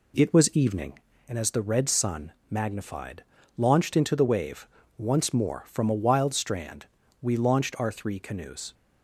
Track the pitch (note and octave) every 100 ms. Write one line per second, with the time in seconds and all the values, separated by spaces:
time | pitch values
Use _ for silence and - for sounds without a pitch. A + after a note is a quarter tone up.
0 | _ - - E3 D3+ D#3 B2+ F#2+ D2 -
1 | _ _ - A#2+ A2 B2 G#2 A2+ C3+ -
2 | G2+ D#2 D2+ _ _ G#2 G#2+ G2+ - D2
3 | C2 B1+ _ _ _ - A#2+ D3+ - D#3+
4 | C#3+ D3 B2+ G#2+ D2 - - _ _ -
5 | A2 C#3+ - B2+ G2 C#2 - - A2 G#2+
6 | A2 C3+ C#3+ - - F#2+ - - - _
7 | _ _ A#2+ A#2 A#2+ C3 C3 - A2+ -
8 | A2 G2 - G2 C#2+ B1+ - _ _ _